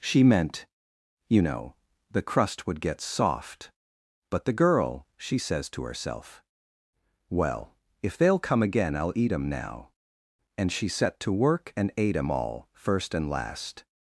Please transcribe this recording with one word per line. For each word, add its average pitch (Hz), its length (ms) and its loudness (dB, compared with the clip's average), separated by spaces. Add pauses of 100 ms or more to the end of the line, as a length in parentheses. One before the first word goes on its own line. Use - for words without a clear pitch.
She - 220 4
meant, 95 420 4 (640)
you 104 140 6
know, 64 320 -4 (340)
the 95 140 -2
crust - 420 0
would 80 160 -4
get 78 180 -4
soft. - 680 -4 (600)
But 90 140 -2
the 117 140 -2
girl, 101 460 2 (100)
she - 220 -4
says 73 320 -4
to 69 140 -8
herself: - 580 -8 (880)
"Well, 71 460 -2 (260)
if 98 160 -4
they'll 185 220 4
come 120 240 2
again, 101 320 0
I'll 80 200 -2
eat 117 160 0
'em 71 160 -2
now." 60 440 -8 (680)
And 95 140 0
she - 160 -4
set - 320 -2
to - 120 -4
work 135 460 0
and 101 200 0
ate 104 180 0
'em 73 160 0
all, 60 420 -4
first - 400 -4
and 78 160 -2
last. - 540 -8 (220)